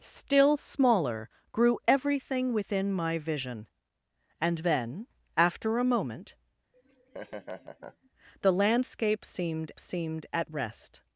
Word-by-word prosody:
"Still 280 +1 +4
smaller 170 - +1 0.2
grew 240 +1 +4
everything 265 -2 +2
within 200 -2 -1
my 165 -3 -1
vision, 130 -8 -5 0.7
and 170 +1 +1
then, 160 - -1 0.3
after 175 +7 +3
a 245 - +1
moment, 250 -1 -2 2.1
the 195 - +5
landscape 215 +2 +1
seemed 160 -3 -4
seemed 160 -3 -5
at 165 -2 -2
rest. 135 -7 -7
185 Hz, 95 wpm, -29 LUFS, 160-240 Hz, 2.1 s, the